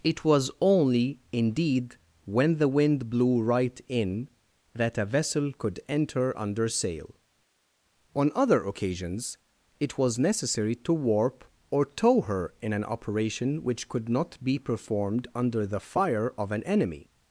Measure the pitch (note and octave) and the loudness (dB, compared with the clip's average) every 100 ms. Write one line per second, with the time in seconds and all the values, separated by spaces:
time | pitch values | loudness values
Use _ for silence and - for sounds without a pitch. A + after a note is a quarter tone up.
0 | D#3+ D#3+ D#3 D3 C3 - F#3+ F#3+ C#3 A#2+ | -2 0 2 2 2 0 4 4 4 2
1 | B2 C#3+ _ A#2+ A2+ A#2 E3+ B2+ B2 - | 0 -4 _ 0 0 0 0 0 -2 -14
2 | _ _ - G#2+ D3+ D#3 D3 C#3 D3 C#3+ | _ _ -2 2 2 4 2 4 4 2
3 | A#2 A#2+ B2 B2 A2+ A#2+ B2+ - - B2 | 0 2 2 2 2 2 0 -4 -4 -2
4 | G2 G2 C3+ _ _ _ _ - A#2 A#2 | 0 -2 -6 _ _ _ _ -2 -2 0
5 | G2+ C3+ D#3 D3+ C#3+ - G#2+ F2+ - D3 | -2 0 0 -2 -4 -4 -6 -6 -4 -2
6 | D3 C3 B2+ - G#2 G#2 A2+ - G2 D#2 | 0 0 -2 -2 -4 -2 -2 -2 -4 -6
7 | D2+ - _ _ _ _ _ _ _ _ | -12 -20 _ _ _ _ _ _ _ _
8 | _ C#3 D3 - C4 C#3 G2 - G2 F2+ | _ 0 0 2 4 4 2 -4 -4 -4
9 | F2 G2 - - _ _ _ _ D3 - | -6 -6 -8 -12 _ _ _ _ -6 0
10 | B2+ A2+ D#3+ A3 B2 - G#2+ A#2 - E3 | 0 2 0 0 -2 -2 -2 -2 -2 0
11 | B2+ G#2 B2 - - _ _ C#3 C#3+ - | 2 2 0 -2 -20 _ _ 0 0 2
12 | A3+ B3+ - G2 E2+ _ A2 G#2 G#2 A#2 | 4 4 2 -4 -4 _ -4 -4 -4 -6
13 | - G#2 A2 - B2+ D3+ B2 A#2 - B2 | -4 -2 -2 -2 -4 -2 -4 -4 -4 -6
14 | A2+ B2 F3 - B2+ C3+ - A2+ - G#2 | -2 -2 -2 -4 -2 -2 -2 -6 -2 -2
15 | G2+ A2+ B2 A#2+ B2 A2+ G2+ G2+ - G#2+ | 0 -2 -4 -2 -2 0 -2 -4 -2 0
16 | F3 A2 A2+ - G2+ G#2 - G#3 A2 D2 | 0 0 -2 -4 -4 -4 0 0 0 -4
17 | - _ _ | -16 _ _